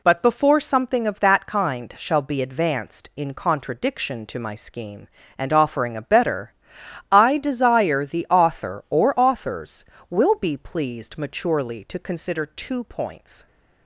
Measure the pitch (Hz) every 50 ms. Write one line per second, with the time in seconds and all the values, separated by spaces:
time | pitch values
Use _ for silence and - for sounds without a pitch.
0 | _ 180 170 - - 240 226 - 285 277 294 302 - - 277 254 262 - - 240
1 | 226 214 196 _ - 196 196 190 - - - 208 190 156 131 123 120 - - -
2 | - - 165 151 139 - 147 135 127 135 131 135 165 165 147 120 104 - - -
3 | - - _ - 147 139 135 - - 180 160 143 - - 135 131 - 269 - -
4 | - - 131 117 110 - - 127 117 107 104 107 - - _ 123 113 104 104 101
5 | 101 _ _ _ - - _ - 135 151 156 156 156 - - 143 123 120 113 110
6 | 113 _ 208 240 240 151 101 95 101 - _ _ _ _ - - - - - -
7 | - _ 196 202 220 254 294 302 277 294 262 226 254 240 233 233 214 165 143 139
8 | 143 139 - 170 - _ 180 185 170 165 - - - 95 95 104 _ _ 143 151
9 | 190 269 - - 254 262 247 - - 131 98 85 78 - - - - _ _ -
10 | - _ 175 180 262 381 440 - - 165 147 139 _ - - 170 147 127 120 117
11 | 113 - - 156 147 139 - - - 175 160 147 131 120 117 110 95 - - 180
12 | _ - 180 160 - - 170 160 151 _ _ - - - 262 247 226 _ - -
13 | 131 95 80 - _ - - - - _ _ _ _ _ _ _ _